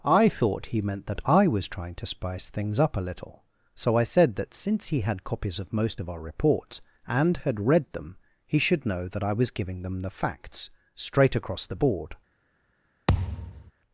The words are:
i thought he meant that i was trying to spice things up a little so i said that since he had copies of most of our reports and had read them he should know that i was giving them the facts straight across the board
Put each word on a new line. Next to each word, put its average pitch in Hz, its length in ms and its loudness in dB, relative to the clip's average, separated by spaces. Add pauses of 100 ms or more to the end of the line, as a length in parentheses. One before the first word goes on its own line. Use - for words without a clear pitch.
i 190 260 6
thought 101 380 0
he 110 140 -2
meant 101 240 -6
that 104 200 -4
i 185 220 6
was 104 200 2
trying 87 280 -8
to - 120 -6
spice 92 420 -4
things 104 300 -2
up 151 180 2
a 98 40 0
little - 420 -10 (320)
so 117 220 2
i 117 60 4
said 131 340 4
that - 180 -8
since 208 320 0
he 139 140 0
had 98 220 -2
copies 104 360 -4
of 95 140 -8
most 110 280 0
of 85 80 -8
our 85 140 -10
reports - 580 -2 (260)
and 156 320 2
had 120 220 -2
read 135 320 2
them 78 260 -10 (300)
he 151 120 2
should - 260 2
know 92 240 -2
that 101 160 -4
i 104 80 0
was 120 180 2
giving 92 300 -6
them 92 180 -6
the 92 100 -6
facts - 600 -6 (260)
straight - 400 2
across - 300 -4
the 95 120 -8
board 90 420 -2 (1800)